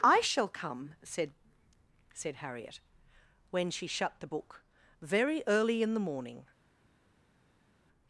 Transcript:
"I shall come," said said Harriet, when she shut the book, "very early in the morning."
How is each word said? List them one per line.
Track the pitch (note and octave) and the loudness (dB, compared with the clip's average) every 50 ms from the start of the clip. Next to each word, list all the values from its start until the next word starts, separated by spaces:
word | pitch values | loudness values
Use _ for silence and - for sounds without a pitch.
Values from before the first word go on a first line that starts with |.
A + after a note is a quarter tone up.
| - | 8
"I | B3 E4+ A4 | 8 6 6
shall | A#4 - - C#4+ A3 | 4 2 2 2 0
come," | G3 - - - D#3 B2 B2 C#3 D3 D#3 - - | 0 -2 -8 -6 -6 -6 -8 -10 -12 -14 -16 -14
said | - - - D#3+ D3 - _ _ - _ _ _ _ - _ - _ _ - _ - | -8 -2 -2 -2 -2 -4 _ _ -20 _ _ _ _ -20 _ -20 _ _ -20 _ -20
said | - - - E3 C3 | -14 -8 -8 -8 -8
Harriet, | - D3+ C3+ B2 A#2+ A2 - - - _ _ - - - - - - - - _ _ _ _ | -6 -10 -10 -10 -10 -12 -12 -16 -18 _ _ -20 -20 -20 -20 -20 -20 -20 -20 _ _ _ _
when | - F3+ F3 F3+ | -2 0 0 0
she | E3 - F#3 | -2 -4 -6
shut | E3 - - G3 F3 - - | -6 -2 -2 -2 -2 -2 -8
the | - C3 | -10 -6
book, | D#3 D3+ - _ - - _ _ _ _ - - - _ | -6 -8 -8 _ -20 -20 _ _ _ _ -20 -20 -20 _
"very | E3 D3 F#3 G#3 B3 C#4+ D#4 D#4 - | -4 0 2 4 4 4 2 0 2
early | - G#3 G#3+ A3 A3+ A#3 A3+ A3+ | 2 4 4 4 4 2 2 2
in | A3 A3+ | 2 2
the | A3 | 0
morning." | G3+ F3 C#3+ C3 B2 A#2+ A#2+ B2+ C3 - _ _ _ _ _ _ _ _ _ _ _ _ _ _ _ _ _ _ _ _ _ _ _ _ _ _ _ _ _ _ _ | 0 -2 -2 -4 -6 -8 -12 -14 -18 -20 _ _ _ _ _ _ _ _ _ _ _ _ _ _ _ _ _ _ _ _ _ _ _ _ _ _ _ _ _ _ _